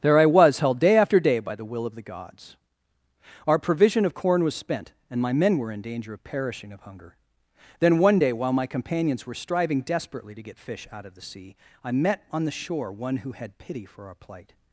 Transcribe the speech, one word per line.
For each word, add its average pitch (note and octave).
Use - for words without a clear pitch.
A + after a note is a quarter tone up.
There D3+
I D#3
was D#3
held, B2+
day G3
after G3+
day, C#3+
by G#2+
the G#2+
will A#2
of G#2+
the A2+
gods. F2+
Our D#3
provision G#3
of F3
corn F3+
was D#3
spent -
and A#2+
my B2
men F3
were A2+
in G#2
danger A2+
of G2+
perishing B2+
of G2
hunger. F#2
Then E3+
one G3
day C3+
while B2+
my C3
companions D3+
were A#2+
striving E3+
desperately B2
to A2
get G#2+
fish -
out G#2
of F#2
the F#2
sea, F#2+
I B2
met D#3+
on D#3+
the D3+
shore C#3
one B2
who B2
had G#2
pity C3
for G2+
our F#2
plight. F#2+